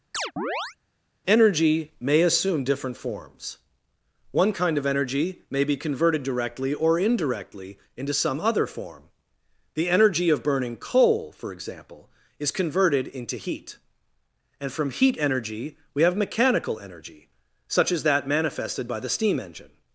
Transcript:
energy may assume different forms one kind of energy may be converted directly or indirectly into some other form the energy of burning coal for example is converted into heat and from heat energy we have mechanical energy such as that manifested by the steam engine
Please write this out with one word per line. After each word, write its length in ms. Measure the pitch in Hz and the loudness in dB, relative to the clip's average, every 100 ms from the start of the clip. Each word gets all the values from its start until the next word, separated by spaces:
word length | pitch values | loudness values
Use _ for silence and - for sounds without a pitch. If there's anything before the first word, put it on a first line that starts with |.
| _ - 523 - 508 855 906 - _ _ _ _ - | _ -8 -6 -6 -4 -4 -8 -14 _ _ _ _ 2
energy 600 | 226 220 156 160 160 151 _ | 6 6 4 2 2 -4 _
may 220 | 127 151 | 2 4
assume 420 | 175 - 190 160 | 4 2 0 -2
different 320 | 127 131 127 120 | 0 -2 -4 -6
forms 600 | 127 101 76 - - - _ _ _ _ _ _ - | -6 -8 -10 -16 -16 -16 _ _ _ _ _ _ -4
one 220 | 147 202 | 2 2
kind 260 | 202 175 151 | 2 0 0
of 80 | 135 | 0
energy 540 | 139 135 139 180 175 _ | 0 0 0 -2 -4 _
may 140 | 135 | -2
be 120 | 139 139 | 0 0
converted 460 | 156 135 165 156 | -2 0 2 2
directly 500 | 135 123 120 - 135 | -2 -2 -4 -4 -4
or 280 | 143 160 165 | 0 2 2
indirectly 800 | 208 233 147 110 - 98 95 98 _ - | 2 0 0 -4 -6 -12 -14 -14 _ -8
into 160 | 139 | -4
some 260 | 143 151 135 | -2 -2 0
other 280 | 208 190 127 | 0 0 -2
form 340 | - 92 73 - _ _ _ _ _ _ | -4 -10 -12 -20 _ _ _ _ _ _
the 160 | - 175 | -4 0
energy 400 | 180 214 165 175 | 4 4 4 2
of 140 | 135 | 4
burning 320 | 143 135 123 117 | 2 0 -2 -6
coal 560 | - 254 226 113 78 | 0 4 6 4 -2
for 200 | - 107 | -8 -8
example 580 | 92 - 87 78 78 76 _ _ _ | -8 -10 -12 -16 -20 -20 _ _ _
is 140 | 143 | -4
converted 560 | - 170 151 185 139 131 | -2 0 2 2 2 -2
into 300 | 135 120 113 | -8 -8 -6
heat 400 | 185 131 - - _ _ _ _ _ _ _ _ | -6 -6 -10 -20 _ _ _ _ _ _ _ _
and 120 | 139 | -8
from 200 | - 143 | -2 -4
heat 240 | - 262 190 | 4 2 4
energy 580 | 143 131 110 110 143 - _ 143 | 0 0 -2 -6 -8 -10 _ 2
we 80 | |
have 120 | 170 185 | 2 2
mechanical 640 | 208 - 254 196 - 104 | -2 2 2 2 -2 -6
energy 500 | 98 85 82 76 _ _ _ _ _ | -8 -14 -16 -20 _ _ _ _ _
such 240 | - 170 | 0 2
as 140 | 170 | 2
that 240 | 147 143 135 | 2 0 0
manifested 580 | 147 160 - 110 - 120 | 0 0 -4 -6 -6 -6
by 140 | 110 | -6
the 100 | 120 | -4
steam 300 | - 214 147 | 0 0 0
engine 360 | 92 80 - _ _ | -4 -14 -18 _ _